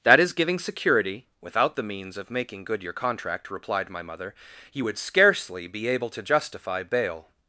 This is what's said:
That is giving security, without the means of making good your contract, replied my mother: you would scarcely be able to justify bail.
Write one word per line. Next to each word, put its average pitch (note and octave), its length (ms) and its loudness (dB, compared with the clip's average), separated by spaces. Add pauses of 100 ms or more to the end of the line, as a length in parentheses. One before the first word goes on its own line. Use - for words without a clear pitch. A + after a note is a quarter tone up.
That B2 160 10
is F3 140 2
giving E3+ 240 0
security, A#2+ 680 0 (140)
without A2 340 0
the B2+ 80 -4
means G2 340 -8
of G2 140 -12
making A#2+ 320 -6
good G#2 180 -4
your F2 120 -10
contract, G2+ 580 -4
replied F#2+ 380 -4
my F2 120 -8
mother: E2+ 320 -10 (400)
you C#3 100 -4
would G#2+ 140 -2
scarcely F#3 720 4
be G#2+ 200 -6
able B2 200 0
to A2 140 -10
justify F#2+ 640 -2
bail. F2+ 440 -2 (200)